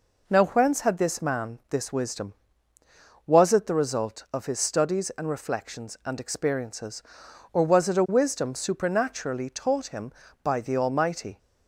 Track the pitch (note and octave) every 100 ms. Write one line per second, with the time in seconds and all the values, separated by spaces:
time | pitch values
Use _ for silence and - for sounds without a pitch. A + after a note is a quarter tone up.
0 | _ _ _ F#3+ F#3+ A#3+ C4 C#4 A3+ F3+
1 | F3 - D3+ B2+ A2+ A#2 _ C#3 - C3+
2 | B2 - G2+ - _ _ _ _ _ _
3 | - _ - D#3+ F3+ A3 G3+ D#3+ C#3 B2+
4 | A2 - - C3+ C3 B2 - D#3+ D#3 F#3+
5 | F#3 - D#3 D3 - A#2 - - A2+ -
6 | - B2+ A#2+ - D3+ C#3 A#2 - A2 -
7 | - - - - - F3 D#3+ F3+ F3+ F#3
8 | F#3+ A3 C#4 - C3 C3 - F#3 F3+ G3
9 | B3+ - C#3+ B2+ B2+ - B3+ C#4 - A2
10 | A2+ - - _ D3 B2+ A#2 C3 B2+ C#3
11 | E3 E3+ G#2 G2+ _ _